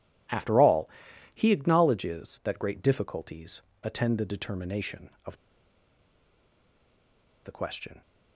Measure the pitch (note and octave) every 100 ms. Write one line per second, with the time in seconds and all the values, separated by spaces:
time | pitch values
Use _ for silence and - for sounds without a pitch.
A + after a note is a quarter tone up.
0 | _ _ _ A2 - A2 C#3 D#2+ - -
1 | - - - - A3 F3 C#3+ E3 E3 A2+
2 | E2+ E2 - - G#2+ G2 G2+ F#2 C3+ C3+
3 | G2+ E2 - E2 E2 - _ _ A2 -
4 | A#2+ A2 G2+ G2+ - F#2 F2+ G#2 G2 -
5 | E2 _ - - _ _ _ _ _ _
6 | _ _ _ _ _ _ _ _ _ _
7 | _ _ _ _ - - E2 - - -
8 | _ _ _